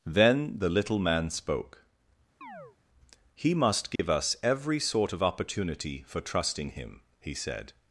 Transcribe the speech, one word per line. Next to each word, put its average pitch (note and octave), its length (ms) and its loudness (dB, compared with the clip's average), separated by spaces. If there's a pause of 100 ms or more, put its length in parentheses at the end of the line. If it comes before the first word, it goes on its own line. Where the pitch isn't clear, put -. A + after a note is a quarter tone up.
Then A#2 520 4
the G2 120 0
little G2+ 280 2
man E2 320 2
spoke. - 560 -6 (1500)
"He D#3+ 180 0
must C3 380 2
give E2+ 180 -2
us D2+ 360 0
every C#3 340 0
sort G#2+ 340 0
of G#2+ 100 -2
opportunity E2 840 -2
for - 140 -4
trusting D#2+ 500 -4
him," A1+ 320 -12 (160)
he - 160 -8
said. G#1+ 380 -8 (180)